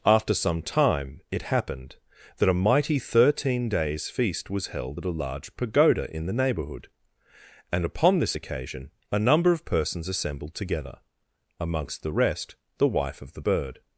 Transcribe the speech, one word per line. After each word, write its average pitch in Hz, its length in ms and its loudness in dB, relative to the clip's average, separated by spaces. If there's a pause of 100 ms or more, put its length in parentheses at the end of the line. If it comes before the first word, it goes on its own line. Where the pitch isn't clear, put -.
"After 107 280 4
some 82 300 0
time 76 640 0
it 95 140 -4
happened 69 540 -4 (400)
that 92 120 4
a 92 40 4
mighty 123 440 4
thirteen 123 720 2
days' 78 400 -2
feast 110 400 -2
was 98 180 -2
held 71 320 -6
at 85 80 -8
a 90 60 0
large 71 460 -6
pagoda 123 580 2
in 80 120 -4
the 95 60 -2
neighbourhood, 85 560 -4 (840)
and 90 120 0
upon 170 340 2
this 107 180 0
occasion 67 560 -8 (200)
a 104 80 0
number 160 340 4
of 160 120 -2
persons 82 440 -2
assembled 76 440 -6
together, 80 460 -6 (600)
amongst 82 440 -4
the 78 100 -2
rest 104 440 -2 (220)
the 139 80 4
wife 71 360 -2
of 67 100 -14
the 78 80 -10
bird. 76 420 -2 (180)